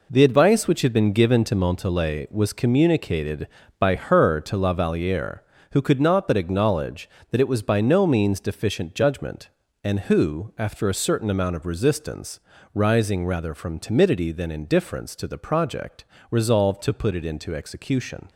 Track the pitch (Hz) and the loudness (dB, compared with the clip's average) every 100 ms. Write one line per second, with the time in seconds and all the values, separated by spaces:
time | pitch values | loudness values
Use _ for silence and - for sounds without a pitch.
0 | _ 127 139 120 175 220 - 160 135 113 | _ 6 6 6 6 4 2 0 2 4
1 | 104 101 113 123 107 101 90 90 98 87 | 4 4 4 4 2 0 0 0 -2 -2
2 | 80 76 69 104 104 - 123 127 170 160 | -2 -4 -6 -2 -2 0 2 4 4 2
3 | - 82 73 76 - - - _ 95 90 | 0 -4 -2 -6 -8 -12 -20 _ 0 0
4 | - 180 113 78 - 101 92 87 85 85 | 2 4 4 0 -4 -2 0 0 -2 -2
5 | 90 92 55 50 _ _ _ 143 - 131 | -2 -2 -4 -12 _ _ _ -2 0 2
6 | 156 190 190 107 87 95 107 85 65 67 | 4 2 2 -2 0 0 2 0 -4 -10
7 | - - _ 117 135 127 104 104 113 185 | -18 -20 _ -2 0 -2 0 0 4 2
8 | 190 117 101 95 - - 107 - 85 - | 4 2 2 0 -4 -4 -4 -4 -8 0
9 | 143 - 62 50 - _ _ _ 101 101 | 0 0 -10 -12 -18 _ _ _ -4 -4
10 | - 175 90 76 104 - 107 - 104 95 | 0 2 2 -2 -10 -6 -8 -2 -4 -2
11 | - 170 110 95 90 85 87 85 131 156 | -2 -2 -2 -2 -2 -4 -6 0 0 0
12 | - 50 - - _ - - 101 104 113 | -8 -12 -14 -18 _ -20 -8 0 2 2
13 | 104 95 90 87 80 76 90 80 - 117 | 2 -2 -2 -2 -6 -8 -8 -8 -2 2
14 | 190 101 82 80 82 78 76 175 - 65 | 2 2 -2 -4 -6 -6 0 -2 0 -10
15 | 58 - - 71 - 156 156 - - - | -10 -10 -10 -10 -4 -2 -2 -6 -10 -16
16 | _ - - 117 113 107 98 95 - - | _ -20 -4 -2 2 4 2 0 -4 -2
17 | 113 90 80 78 - 76 - 80 - 131 | -2 -2 -6 -6 -6 -8 -10 -16 -4 -4
18 | - - - | -4 -14 -16